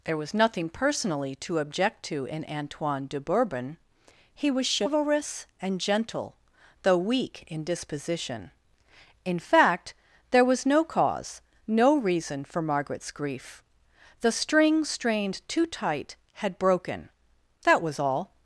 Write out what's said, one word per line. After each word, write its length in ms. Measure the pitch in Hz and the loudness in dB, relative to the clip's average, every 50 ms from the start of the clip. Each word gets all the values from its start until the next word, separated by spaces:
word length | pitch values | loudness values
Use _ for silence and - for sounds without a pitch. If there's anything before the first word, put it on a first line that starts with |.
| _ | _
There 140 | - 160 | -4 -4
was 160 | 156 151 147 - | -4 -4 -4 2
nothing 360 | 214 220 226 - 185 165 165 | 2 2 2 2 -2 -6 -6
personally 680 | - - 262 285 285 - - 202 156 143 139 135 135 | -4 -2 -2 0 0 0 -2 -2 -2 -2 -4 -6 -8
to 240 | _ - - 175 156 | _ -8 -4 -2 -2
object 440 | 147 151 147 - 185 220 - _ - | -2 -2 -2 0 0 0 0 _ -10
to 220 | - 170 143 131 | -6 -6 -6 -4
in 180 | - 156 156 156 | -6 -6 -8 -8
Antoine 600 | - 151 147 147 143 - - 160 147 143 135 139 | -8 -8 -8 -8 -8 -8 -6 -4 -2 -2 -4 -6
de 140 | 139 - 143 | -6 -8 -8
Bourbon; 580 | 143 - 175 226 262 196 135 123 123 135 160 _ _ _ _ _ _ _ _ _ _ _ _ | -2 0 0 0 0 0 -2 -8 -8 -8 -12 _ _ _ _ _ _ _ _ _ _ _ _
he 160 | - - 294 | -4 -2 0
was 180 | 254 262 262 | 0 0 0
chivalrous 800 | - - - 302 294 302 302 294 294 294 294 294 - - - - _ _ _ | -2 -2 -2 0 0 0 0 0 2 0 0 -2 -6 -12 -14 -16 _ _ _
and 180 | - 190 190 180 | -4 -4 -4 -2
gentle, 560 | - 208 202 214 226 - - 147 104 - _ _ _ _ _ _ _ _ _ _ | 0 0 0 0 0 -4 -6 -8 -8 -8 _ _ _ _ _ _ _ _ _ _
though 160 | - 196 185 | 2 4 4
weak 460 | 175 180 208 254 262 180 - - - - | 4 2 0 0 0 -2 -4 -8 -16 -14
in 180 | - 165 156 156 | -10 -10 -8 -4
disposition. 880 | 165 175 - - - 156 143 - - 170 165 - - 127 107 90 - _ _ _ _ _ _ _ _ _ - - _ _ _ _ | -4 -6 -6 -6 -10 -10 -8 -4 -6 -6 -4 -4 -8 -8 -10 -10 -16 _ _ _ _ _ _ _ _ _ -20 -20 _ _ _ _
In 120 | 185 175 | -4 -4
fact, 560 | 170 - - - 330 294 202 175 - _ - - _ _ _ _ _ _ _ | -4 0 4 6 6 6 6 4 0 _ -18 -20 _ _ _ _ _ _ _
there 120 | - 254 247 | 4 6 6
was 220 | 247 254 247 - | 6 2 2 2
no 180 | 269 285 311 320 | 2 4 4 2
cause, 600 | - - 185 156 123 82 62 64 - - - _ _ _ _ _ | 2 2 2 2 2 2 -2 -8 -12 -16 -18 _ _ _ _ _
no 280 | - 220 226 233 277 302 | 0 2 4 6 6 6
reason 500 | 294 233 190 175 170 156 - 147 139 139 | 4 2 2 0 0 -2 -4 -8 -8 -10
for 180 | - - 175 160 | -6 -4 -4 -2
Margaret's 480 | 156 147 143 143 - 135 98 - - | 0 -2 -2 -2 -4 -8 -8 -8 -14
grief. 500 | - - - 143 131 - - - - - _ _ _ _ _ _ _ _ - - _ _ | -8 -6 -6 -6 -6 -8 -12 -16 -20 -20 _ _ _ _ _ _ _ _ -20 -20 _ _
The 100 | - 233 | 0 0
string 540 | 226 - - - 302 311 311 311 311 320 302 | 0 0 -2 2 4 6 6 6 6 2 2
strained 640 | - - - - 233 220 214 202 196 185 - _ | 0 -6 -2 -2 0 0 0 -2 -4 -6 -8 _
too 200 | - - 320 339 | -4 -2 -2 -2
tight 480 | 330 - - 226 175 151 139 - - - _ _ _ _ | -2 -2 -4 -2 -2 -2 -2 -6 -10 -16 _ _ _ _
had 240 | - - 202 175 | -6 -6 -6 -4
broken, 520 | _ 185 190 185 175 - - 117 87 76 - _ _ _ _ _ _ _ _ _ _ | _ 2 2 2 2 0 -8 -10 -10 -10 -18 _ _ _ _ _ _ _ _ _ _
that 220 | - 349 320 - 175 | 4 4 4 4 4
was 160 | 160 139 - | -2 -2 0
all. 320 | 143 135 131 147 190 _ _ _ _ | 0 0 0 0 -4 _ _ _ _